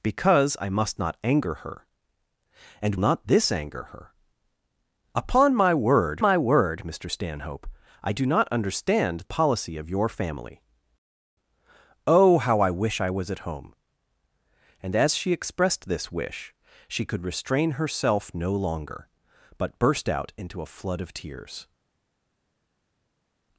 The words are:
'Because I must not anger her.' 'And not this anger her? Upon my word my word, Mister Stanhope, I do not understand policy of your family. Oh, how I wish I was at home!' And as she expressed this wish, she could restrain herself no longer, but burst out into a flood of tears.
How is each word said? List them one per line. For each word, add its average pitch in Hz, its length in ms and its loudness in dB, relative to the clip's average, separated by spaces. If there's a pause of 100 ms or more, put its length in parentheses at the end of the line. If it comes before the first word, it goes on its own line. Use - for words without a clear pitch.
'Because 147 560 2
I 98 100 -4
must 104 280 0
not 82 260 -2
anger 120 320 0
her.' - 300 -12 (960)
'And 104 160 0
not 110 280 0
this 185 260 4
anger 73 320 -6
her? - 300 -20 (1000)
Upon 262 400 4
my 185 200 4
word 113 500 2
my 196 180 4
word, 113 460 2
Mister 82 260 -10
Stanhope, 76 600 -8 (340)
I 101 100 -4
do 127 140 0
not 165 240 2
understand 107 720 0
policy 127 540 -2
of 78 140 -8
your 98 180 2
family. 69 540 -6 (1400)
Oh, 175 320 8
how 113 220 2
I 95 100 6
wish 98 300 -2
I 95 100 0
was 95 200 -4
at 95 100 -4
home!' 73 340 -10 (1080)
And 95 120 -4
as 127 220 2
she - 160 -2
expressed - 560 -2
this - 240 -4
wish, - 420 -8 (340)
she - 180 -4
could 90 180 -4
restrain 143 480 0
herself 127 600 -2
no 90 200 -2
longer, 82 540 -4 (480)
but - 220 -6
burst 135 300 0
out 71 280 -2
into 90 260 -10
a 78 40 -8
flood 90 340 -6
of 87 140 -10
tears. - 520 -12 (1900)